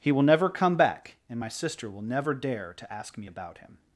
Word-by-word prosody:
He 145 - +2
will 140 0 +3
never 155 +6 +6
come 180 -1 +1
back, 170 - +1
and 120 -1 -9
my 110 -1 -7
sister 155 -2 -7
will 100 +1 -15
never 140 +7 -2
dare 125 -9 -6
to - - -17
ask 105 +1 -12
me 105 -2 -12
about 95 -3 -14
him." - - -25
135 Hz, 245 wpm, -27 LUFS, 110-155 Hz, -, never